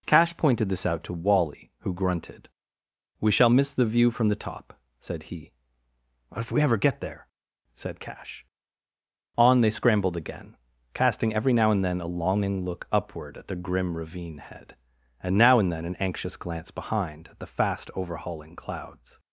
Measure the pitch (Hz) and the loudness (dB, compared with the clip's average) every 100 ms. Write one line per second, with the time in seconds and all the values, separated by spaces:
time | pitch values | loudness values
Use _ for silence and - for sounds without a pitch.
0 | - 156 170 - 151 113 101 95 90 85 | 4 4 4 2 2 2 2 0 0 -2
1 | - 87 90 98 80 - - _ - 90 | -4 -2 4 4 2 -4 -20 _ -6 -2
2 | 92 87 - - - _ _ _ _ _ | 0 0 -4 -18 -20 _ _ _ _ _
3 | _ _ 107 110 120 127 139 - 117 117 | _ _ 0 4 6 4 2 0 2 4
4 | 120 117 110 101 - - _ - _ _ | 2 2 0 0 -4 -10 _ -20 _ _
5 | - 85 - 82 78 _ _ _ _ _ | -8 -8 -6 -12 -12 _ _ _ _ _
6 | _ _ _ - 117 113 147 110 143 - | _ _ _ -8 -4 0 2 2 0 -2
7 | 85 - - _ _ _ _ - 95 - | -10 -10 -20 _ _ _ _ -10 -10 -8
8 | - - - - _ _ _ _ _ _ | -12 -14 -16 -18 _ _ _ _ _ _
9 | _ _ _ - 123 127 110 - 120 107 | _ _ _ 4 6 6 4 2 2 2
10 | 92 85 80 80 101 _ _ _ _ - | 0 -2 -8 -12 -16 _ _ _ _ 0
11 | 127 - 113 107 131 120 107 101 92 90 | 0 2 -2 0 2 2 4 2 0 -2
12 | 87 87 87 101 98 95 90 87 - 107 | -4 -2 0 0 0 -2 -4 -6 -2 -2
13 | - 85 73 76 - 90 87 92 92 82 | -2 -12 -12 -14 -8 -6 -2 -2 0 -4
14 | 80 90 85 76 - - - - _ _ | -6 -8 -8 -10 -14 -18 -18 -20 _ _
15 | _ _ 92 98 120 127 92 82 82 92 | _ _ 0 4 6 6 4 0 -4 -4
16 | 95 85 90 - 87 82 - - - 110 | -4 -4 -8 -8 -6 -6 -6 -10 -4 -4
17 | 85 76 85 - - - 104 92 - - | -4 -8 -18 -16 -12 -2 -2 -2 -8 -8
18 | 90 82 - 82 78 78 - 82 82 - | -6 -6 -8 -10 -12 -12 -8 -8 -10 -18
19 | - - _ | -20 -20 _